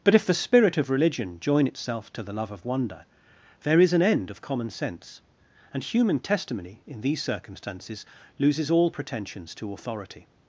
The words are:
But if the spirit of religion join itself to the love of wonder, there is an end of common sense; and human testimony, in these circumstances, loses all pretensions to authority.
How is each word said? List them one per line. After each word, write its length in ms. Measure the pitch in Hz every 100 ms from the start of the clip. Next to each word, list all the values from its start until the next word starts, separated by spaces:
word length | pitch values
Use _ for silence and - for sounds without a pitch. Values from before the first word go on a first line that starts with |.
But 120 | -
if 100 | 214
the 80 | -
spirit 440 | 175 - 247 208 -
of 120 | 131
religion 500 | 135 160 135 98 87
join 280 | - 147 135
itself 460 | - - 113 -
to 100 | -
the 100 | 101
love 180 | 104 107
of 120 | 101
wonder, 420 | 120 131 117 85 - _ _ - - _
there 180 | 147 160
is 100 | 180
an 100 | 170
end 280 | 190 160 92
of 100 | 101
common 300 | - 131 113
sense; 500 | - 135 85 - - _ _ _ _ _
and 100 | 135
human 360 | - 233 226 143
testimony, 640 | - 202 - 113 90 - -
in 140 | 120
these 200 | 127 147
circumstances, 840 | - 101 - 92 - 92 - 107 - - - -
loses 340 | 143 147 147
all 200 | 165 170
pretensions 640 | 165 143 120 98 101 85 -
to 180 | 104
authority. 560 | 98 - 110 95 82 - _